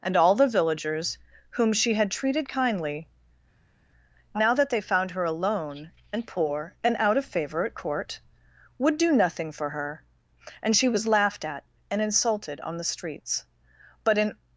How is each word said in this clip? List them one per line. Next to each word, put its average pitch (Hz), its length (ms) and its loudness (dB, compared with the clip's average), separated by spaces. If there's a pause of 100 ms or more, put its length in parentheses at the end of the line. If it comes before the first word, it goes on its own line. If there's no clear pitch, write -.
And 185 140 0
all 175 160 8
the 254 160 6
villagers 160 680 -2 (320)
whom 220 220 2
she 226 200 0
had 208 160 2
treated 269 400 -2
kindly, 170 580 -2 (1300)
now 220 180 2
that 277 160 2
they 233 100 0
found 185 340 0
her 180 100 -2
alone 160 680 -2 (220)
and 226 140 -6
poor 151 560 -2
and 233 140 2
out 214 200 2
of 269 80 0
favor 156 400 -2
at - 80 -6
court, - 480 -6 (560)
would 302 220 2
do 339 140 2
nothing 175 380 2
for 147 200 -4
her, 147 340 -8 (560)
and 220 160 0
she 254 140 2
was 220 180 0
laughed 202 380 2
at 151 180 -8 (260)
and 208 120 -2
insulted 208 580 -2
on 165 180 -8
the 170 60 -8
streets. - 640 -8 (580)
But 214 140 4
in 208 180 0 (220)